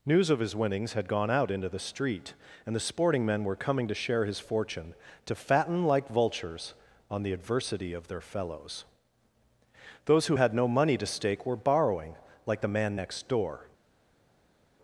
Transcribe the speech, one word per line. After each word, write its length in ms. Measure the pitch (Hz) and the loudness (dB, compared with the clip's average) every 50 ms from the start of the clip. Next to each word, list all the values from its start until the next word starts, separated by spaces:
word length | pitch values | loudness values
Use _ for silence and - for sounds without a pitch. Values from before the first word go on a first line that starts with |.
| _ | _
News 280 | 143 151 185 196 160 | 4 4 4 6 4
of 80 | 151 117 | 2 2
his 160 | 113 101 101 | 2 -2 0
winnings 380 | 107 113 104 98 98 113 110 - | 0 0 0 0 0 -2 -2 -2
had 140 | 110 98 | -4 -2
gone 220 | - 107 104 104 107 | 0 0 0 2 2
out 220 | 120 143 131 95 | 2 2 2 0
into 180 | 98 98 92 90 | 0 -2 -2 -4
the 100 | 92 90 | -4 -6
street, 540 | - - - - 139 135 107 85 - - - - - - - - - | -8 -8 -6 -4 -2 -2 -2 -4 -8 -14 -20 -20 -20 -20 -20 -14 -8
and 100 | 110 113 | -4 -4
the 40 | 113 | -2
sporting 440 | - - - - 170 175 151 127 113 | -4 -4 -2 2 2 2 4 2 2
men 200 | 107 104 104 104 | 2 0 0 0
were 120 | 98 98 | -2 -4
coming 320 | - - 147 135 131 120 | -2 -2 0 0 0 0
to 60 | 104 104 | -2 -4
share 320 | - - - 120 113 107 | -4 -2 0 0 0 0
his 140 | 101 101 - | 0 -2 -6
fortune, 560 | - - 113 110 104 - - 90 80 82 85 - - - - - _ | -6 -2 -2 -2 -2 -2 -6 -10 -10 -12 -16 -18 -20 -20 -20 -20 _
to 80 | - - | -6 -6
fatten 500 | - - - 135 147 156 160 170 175 180 | -6 2 4 4 4 4 2 0 0 2
like 220 | 156 139 143 139 | 4 2 2 0
vultures 680 | - 110 117 117 110 - - - 85 82 82 - - - - - - - _ _ _ | 0 2 2 2 2 0 -4 -8 -8 -10 -10 -12 -14 -16 -20 -20 -20 -20 _ _ _
on 100 | 104 101 | -4 -2
the 120 | 101 98 95 | -2 -2 -2
adversity 600 | 87 87 - 117 131 - - 110 92 95 87 87 | -4 -2 -2 -2 -2 0 -2 -6 -6 -6 -6 -8
of 140 | 85 82 | -8 -8
their 140 | - 95 85 | -8 -10 -10
fellows. 640 | - - - 101 92 85 80 73 73 87 - - - - _ _ _ _ _ _ _ _ _ _ _ _ _ _ _ _ _ - - - - - _ | -10 -8 -6 -6 -4 -4 -6 -10 -12 -14 -14 -14 -16 -18 _ _ _ _ _ _ _ _ _ _ _ _ _ _ _ _ _ -20 -20 -20 -20 -10 _
Those 200 | - 151 160 151 | 4 4 4 6
who 120 | - 156 | 2 4
had 180 | 127 131 117 107 | 4 4 4 4
no 160 | 120 123 120 | 2 2 2
money 280 | 120 131 151 147 127 | 4 2 4 4 2
to 80 | 104 107 | 0 0
stake 400 | - - - - 101 101 - - | -6 -6 -2 -2 -2 -2 -2 -4
were 120 | 127 123 | -6 -6
borrowing, 580 | 110 - 139 139 156 156 120 98 82 78 80 82 - - - - _ _ | -2 0 2 2 4 2 2 0 -2 -6 -10 -16 -18 -20 -20 -20 _ _
like 180 | - 107 - | -4 -2 -2
the 60 | - | -2
man 280 | 104 104 107 107 104 101 | 0 0 0 0 0 -2
next 340 | 98 90 - - - - - | -4 -6 -6 -8 -12 -4 0
door. 380 | 131 113 98 80 71 - - - - _ _ _ _ _ _ _ _ _ _ _ _ _ _ _ _ _ _ _ _ _ | 0 0 0 -2 -6 -10 -16 -20 -20 _ _ _ _ _ _ _ _ _ _ _ _ _ _ _ _ _ _ _ _ _